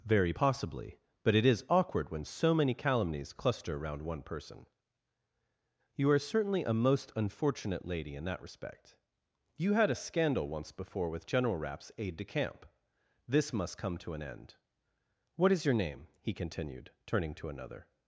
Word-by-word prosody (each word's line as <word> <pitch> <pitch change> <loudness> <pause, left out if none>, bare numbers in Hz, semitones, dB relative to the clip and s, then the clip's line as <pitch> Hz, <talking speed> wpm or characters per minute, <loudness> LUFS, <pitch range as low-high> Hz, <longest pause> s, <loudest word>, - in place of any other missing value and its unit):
'Very 100 -7 +4
possibly, 135 +7 -1 0.2
but 110 - +5
it 110 - +6
is 125 -6 +6
awkward 180 +2 +3
when 75 -2 -5
so 165 - +3
many 145 -5 +4
calumnies 110 - 0
cluster - - -1
around 75 0 -6
one 80 -3 -6
person. - - -11 1.3
You 140 +1 +3
are 145 - +7
certainly 195 +4 +1
a 115 - 0
most 130 +4 +3
unfortunate 105 - -1
lady 80 -5 -5
in 70 - -9
that 90 -1 -4
respect. - - -14 0.6
You 185 +6 +2
had 215 -1 +6
a - - +2
scandal 155 - +1
once 75 +1 -7
before 85 - -4
with 80 +1 -8
General 125 -6 +2
Rapp's 75 -1 -7
aide 95 -6 -4
de - - -7
camp. - - -3 0.6
This 150 +4 +2
must - - -3
come 95 -6 -4
to 85 - -9
an 75 -1 -7
end. 70 -3 -12 0.8
What 185 +3 +5
is 175 -4 +3
your 135 -4 +5
name?' 85 -11 -2
he - - -3
continued, 75 -6 -7
turning 75 -1 -1
to 80 - -8
another. 65 -3 -12
105 Hz, 170 wpm, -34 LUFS, -, 1.3 s, are